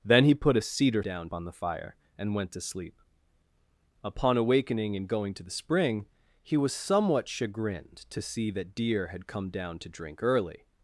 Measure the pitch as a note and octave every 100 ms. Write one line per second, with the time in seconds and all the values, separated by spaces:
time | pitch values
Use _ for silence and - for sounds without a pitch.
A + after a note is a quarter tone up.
0 | G#2 A#2+ C#3+ D3 D3+ A#2+ - - C#3 A2
1 | G2 F2+ E2 F2 E2+ - F2 E2 - _
2 | _ - G#2 G#2 F#2 F#2 - F#2+ F2 _
3 | _ _ _ _ _ _ _ _ _ _
4 | G#2 - C3 A#2+ A#2 C3 C3 A2+ G#2+ G2
5 | F#2+ A2 G2+ F#2+ F2 - - E3+ D#3 G#2+
6 | G#2 _ _ _ - D3+ C#3 - - G3
7 | G#3 C#3 - - A2 G2+ G#2+ F2+ - -
8 | - - - - A2 G2 F2+ G#2 A#2 G#2+
9 | F2 F#2 - G#2 F#2+ F#2+ F2+ E2+ F2 -
10 | D#2+ D2+ A#2 B2+ F2 - _ _